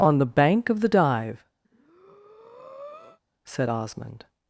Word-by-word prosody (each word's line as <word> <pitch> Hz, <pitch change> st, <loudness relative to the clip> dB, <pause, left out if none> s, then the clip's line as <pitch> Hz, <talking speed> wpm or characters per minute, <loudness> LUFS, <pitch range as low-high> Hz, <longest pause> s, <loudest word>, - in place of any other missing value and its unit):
"On 155 Hz, -2 st, +5 dB
the 140 Hz, -, +2 dB
bank 145 Hz, -, +2 dB
of 230 Hz, -2 st, 0 dB
the 230 Hz, +1 st, 0 dB
Dive," 125 Hz, -, 0 dB, 2.0 s
said 130 Hz, -4 st, -5 dB
Osmond. 115 Hz, -2 st, -9 dB
140 Hz, 105 wpm, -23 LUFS, 115-195 Hz, 2.0 s, On